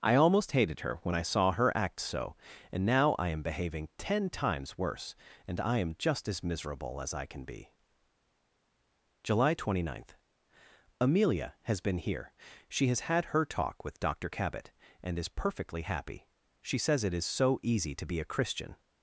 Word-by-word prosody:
I 115 +3 +6
almost 170 +7 +7
hated 125 -6 +3
her - - -4
when 85 - 0
I 85 0 +1
saw 95 +2 +4
her 85 - +3
act - - -1
so, - - -4 0.3
and 95 +2 -1
now 135 +6 +6
I 90 - 0
am 80 -2 -3
behaving 80 -1 -4
ten 200 -1 0
times 75 - -2
worse - - -4 0.3
and 90 - -5
I 120 +2 +2
am 80 -4 -2
just 150 -9 0
as 95 -3 -3
miserable 80 -5 -5
as - - -3
I - - -5
can 65 - -12
be. - - -13 1.5
July 125 +9 +4
twenty 95 - -1
ninth. 75 -6 -9 0.9
Amelia 170 +8 +4
has 110 -7 -1
been 95 -3 0
here. 80 - -5 0.4
She 135 - +2
has 125 -2 +2
had 170 +1 +1
her 155 +1 +3
talk - - -3
with - - -9
Doctor - - -2
Cabot - - -4 0.3
and 90 -1 -4
is 85 0 -3
perfectly 100 - -4
happy. 90 -2 -6 0.3
She - - -2
says 150 -6 +3
it 95 -3 0
is 85 - 0
so 130 0 +3
easy 105 -12 +1
to - - -7
be 85 - -2
a 75 - -3
Christian! - - -3
100 Hz, 180 wpm, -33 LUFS, 85-135 Hz, 1.5 s, almost